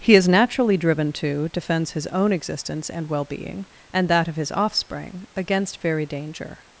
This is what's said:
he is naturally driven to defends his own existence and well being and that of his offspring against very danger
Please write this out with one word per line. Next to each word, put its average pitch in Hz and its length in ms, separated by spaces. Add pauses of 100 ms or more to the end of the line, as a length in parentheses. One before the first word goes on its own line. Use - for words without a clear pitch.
he 226 120
is 185 120
naturally 214 500
driven 156 360
to 147 360
defends 165 420
his 147 160
own 196 240
existence 156 580
and 165 180
well 147 160
being 180 440 (260)
and 185 160
that 170 180
of 160 80
his 151 160
offspring 180 840
against 196 440
very 156 280
danger 151 540 (180)